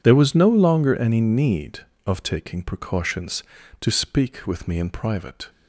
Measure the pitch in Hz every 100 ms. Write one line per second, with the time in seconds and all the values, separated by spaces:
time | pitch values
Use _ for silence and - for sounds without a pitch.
0 | 120 135 139 165 196 226 175 160 139 -
1 | 117 113 113 117 143 85 73 - - _
2 | - 92 - 80 - 90 - - - 92
3 | 87 - - - - - - - - -
4 | - 143 127 - - 85 - 85 87 -
5 | 113 101 65 - - _